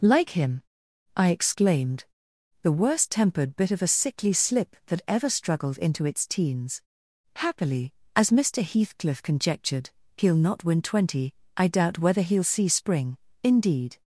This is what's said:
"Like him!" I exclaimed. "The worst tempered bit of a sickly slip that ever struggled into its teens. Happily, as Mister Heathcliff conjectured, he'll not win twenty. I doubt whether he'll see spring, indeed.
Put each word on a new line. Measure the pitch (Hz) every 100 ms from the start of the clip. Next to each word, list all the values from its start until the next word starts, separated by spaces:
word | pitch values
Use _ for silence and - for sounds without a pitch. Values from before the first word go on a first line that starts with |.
"Like | 208 285 339
him!" | 180 135 127 _ _ _ _ _
I | - 185
exclaimed. | 170 - - 202 151 127 131 - _ _ _ _ _
"The | 170
worst | 151 233 320 -
tempered | 214 208 165 139
bit | 143 190
of | 196
a | 175
sickly | - 277 - 208
slip | 190 - 247 190 _ _
that | 175 -
ever | 214 277
struggled | - - 156 139 135
into | 170 147 147
its | -
teens. | - - 160 127 123 - _ _ _ _ _
Happily, | - 339 - 151 127 127 _ -
as | - 214
Mister | 233 285 -
Heathcliff | 175 220 214 - 160 135
conjectured, | - 143 - 151 - 135 131 _ _ -
he'll | 190 160
not | 170 -
win | 170 165
twenty. | - 214 180 135 131 _ -
I | - 185
doubt | 190 170 165
whether | 170 190
he'll | 175 196
see | 175 - 190
spring, | - - 165 127 127 - _
indeed. | 247 247 208 135 123 - _